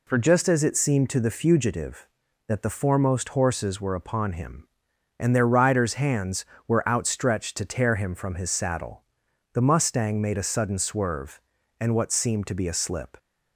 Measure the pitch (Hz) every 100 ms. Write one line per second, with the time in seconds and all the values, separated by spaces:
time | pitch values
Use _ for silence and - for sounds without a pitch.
0 | _ 127 139 175 - 160 147 - - 143
1 | 131 135 113 - 160 170 113 82 69 65
2 | - _ _ _ - 107 110 - 143 139
3 | 135 127 - 139 131 120 101 95 98 92
4 | - 113 104 82 65 64 - _ _ _
5 | _ _ 120 123 120 123 131 127 117 -
6 | 143 117 92 95 - - - 113 - 117
7 | - - 131 107 - - 104 - 120 104
8 | 98 90 98 87 90 - 92 82 62 -
9 | _ _ _ _ _ 123 127 160 - 131
10 | 107 107 107 98 92 - 101 98 - 107
11 | 95 76 69 - _ _ _ _ 117 113
12 | - - 120 110 98 92 90 80 - 87
13 | 62 - _ _ _